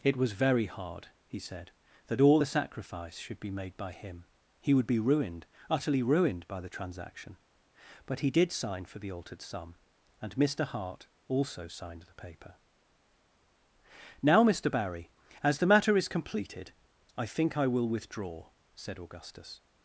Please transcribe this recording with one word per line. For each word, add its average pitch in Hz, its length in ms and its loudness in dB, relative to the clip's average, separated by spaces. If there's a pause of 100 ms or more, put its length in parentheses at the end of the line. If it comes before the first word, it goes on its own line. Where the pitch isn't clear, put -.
It 135 140 4
was 123 140 2
very 123 340 2
hard, 87 420 -10 (200)
he 101 120 -10
said, 87 320 -12 (360)
that 120 140 0
all 143 180 10
the 151 80 4
sacrifice 90 760 -6
should - 220 -12
be 101 100 -6
made 95 260 -8
by 95 160 -8
him. 90 320 -14 (360)
He 143 120 2
would 127 140 4
be 117 120 2
ruined, 110 480 0 (220)
utterly 139 340 0
ruined 123 440 2
by 95 140 -8
the 90 80 -12
transaction. 90 680 -10 (680)
But 131 140 -4
he 139 100 2
did 170 200 4
sign 95 340 -6
for - 140 -16
the 98 120 -8
altered 87 300 -12
sum, 85 340 -12 (460)
and 107 160 -8
Mister 143 280 2
Hart 98 420 -8 (220)
also 135 400 -2
signed 85 340 -12
the - 200 -20
paper. - 340 -16 (1700)
"Now, 170 220 8
Mister 196 260 4
Barry, 90 420 -4 (300)
as 143 180 2
the 180 60 2
matter 208 300 6
is 185 140 2
completed, - 640 -6 (420)
I 120 100 -4
think 160 300 0
I 143 120 2
will 120 200 2
withdraw," 98 640 -6 (240)
said 90 260 -12
Augustus. - 600 -16 (220)